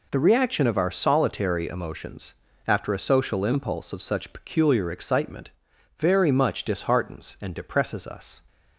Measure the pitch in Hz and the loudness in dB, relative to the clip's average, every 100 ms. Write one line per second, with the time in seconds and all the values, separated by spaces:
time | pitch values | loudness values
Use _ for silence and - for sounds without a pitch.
0 | _ 139 160 240 254 - 127 101 92 - | _ 2 4 4 2 2 2 4 0 0
1 | 151 151 127 - 95 85 82 90 85 78 | 2 4 2 0 0 0 -2 -4 -6 -6
2 | 64 - - _ _ _ - 104 - 98 | -10 -12 -16 _ _ _ 0 0 2 -2
3 | - 135 127 101 101 135 113 85 - 95 | 2 2 2 -2 0 -2 -2 -6 -6 -10
4 | - 101 - - - - 156 120 87 82 | -4 -4 -4 -16 -4 2 4 4 0 -6
5 | - 131 - - - _ _ _ _ _ | -2 -2 -2 -10 -14 _ _ _ _ _
6 | 165 190 175 131 123 - - 98 - 123 | 2 4 4 4 2 0 -4 -2 2 0
7 | 107 - - - 95 85 - 143 123 101 | 0 -12 -14 -10 -8 -8 -2 -2 -2 -6
8 | - - - - _ _ _ | -8 -10 -14 -18 _ _ _